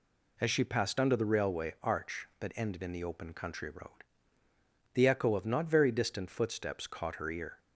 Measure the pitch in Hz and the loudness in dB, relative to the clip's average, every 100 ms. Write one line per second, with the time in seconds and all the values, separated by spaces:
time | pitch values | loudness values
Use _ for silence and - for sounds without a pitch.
0 | _ _ _ _ 120 - 123 117 98 - | _ _ _ _ -2 0 0 0 0 2
1 | 135 120 107 107 98 85 80 - 117 90 | 2 4 4 4 4 0 -4 -4 -2 -2
2 | - - - _ 98 - 113 87 90 87 | -2 -10 -12 _ -8 -4 -4 -4 -6 -4
3 | 87 80 82 - 85 - 78 76 - - | -6 -6 -12 -8 -8 -6 -10 -10 -16 -16
4 | - _ _ _ _ _ _ _ _ - | -20 _ _ _ _ _ _ _ _ 4
5 | 127 131 120 104 104 127 165 156 143 113 | 6 6 2 2 0 -2 4 6 6 4
6 | 113 - 92 - 113 - 78 69 - - | -2 -4 -8 -2 -2 -2 -6 -8 -10 -6
7 | 82 - 78 82 78 - _ | -6 -4 -6 -6 -8 -12 _